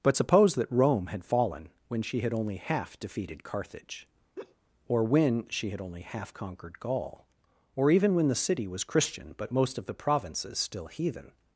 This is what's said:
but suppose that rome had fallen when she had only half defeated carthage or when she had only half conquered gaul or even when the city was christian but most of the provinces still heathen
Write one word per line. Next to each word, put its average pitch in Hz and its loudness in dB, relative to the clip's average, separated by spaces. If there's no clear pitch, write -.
but 139 4
suppose 180 6
that 123 0
rome 123 4
had 90 -8
fallen 87 0
when 117 -2
she 117 -4
had 113 -2
only 107 -2
half - -4
defeated 95 -8
carthage - -10
or 117 0
when 120 2
she - -6
had 98 -8
only 87 -10
half 101 -12
conquered 90 -12
gaul 113 -6
or 139 4
even 190 6
when 160 4
the 123 4
city - -2
was 92 -6
christian - 0
but 107 -6
most 131 2
of 101 -8
the - -8
provinces 110 -2
still 85 -6
heathen 139 -6